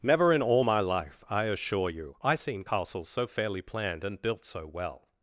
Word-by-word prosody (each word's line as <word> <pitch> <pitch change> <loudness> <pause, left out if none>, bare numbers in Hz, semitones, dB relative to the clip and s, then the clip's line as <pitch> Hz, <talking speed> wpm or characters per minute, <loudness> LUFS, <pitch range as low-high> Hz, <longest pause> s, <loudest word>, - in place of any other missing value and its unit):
Never 165 +6 +7
in 155 - +4
all 125 0 +6
my 110 -4 +4
life, 90 -6 -2
I 105 +1 +1
assure 100 -3 0
you, 80 -4 -9
I - - +4
seen 95 -1 -3
castles 80 -3 -3
so 125 - -1
fairly 100 -5 -3
planned 100 -8 -4
and 100 0 -5
built 115 0 -2
so 80 - -6
well." 85 +3 -8
100 Hz, 205 wpm, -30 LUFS, 90-115 Hz, -, Never